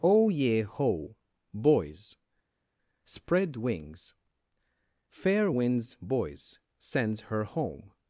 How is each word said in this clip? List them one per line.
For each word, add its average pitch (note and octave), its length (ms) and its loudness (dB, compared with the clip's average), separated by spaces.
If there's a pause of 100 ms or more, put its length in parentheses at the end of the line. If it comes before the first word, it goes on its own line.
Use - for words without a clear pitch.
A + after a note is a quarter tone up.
O G#3+ 260 6
ye B2+ 320 2
ho, G#2 540 -2 (380)
boys! G#2+ 640 0 (840)
Spread F3+ 540 -2
wings! E2+ 560 -6 (960)
Fair G3 420 0
winds, B2 520 0
boys: F2+ 580 -4 (180)
sends A2 440 -2
her G#2+ 240 -4
home! G#2 480 -6 (180)